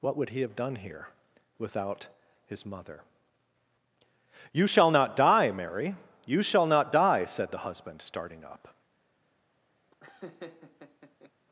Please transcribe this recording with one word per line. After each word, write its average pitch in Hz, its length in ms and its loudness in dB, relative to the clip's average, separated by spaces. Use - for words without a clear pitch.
What 139 160 -4
would 139 140 -4
he 131 100 -6
have 110 140 -6
done 123 220 -6
here, 87 320 -14
without 101 480 -6
his - 180 -14
mother!" 87 380 -14
'"You 170 140 4
shall 196 280 6
not 135 260 4
die, 156 340 6
Mary, 95 460 -6
you 151 160 0
shall 185 260 2
not 147 260 2
die;" 147 340 4
said - 260 -6
the 92 140 -10
husband, 87 380 -14
starting 82 420 -12
up. - 300 -20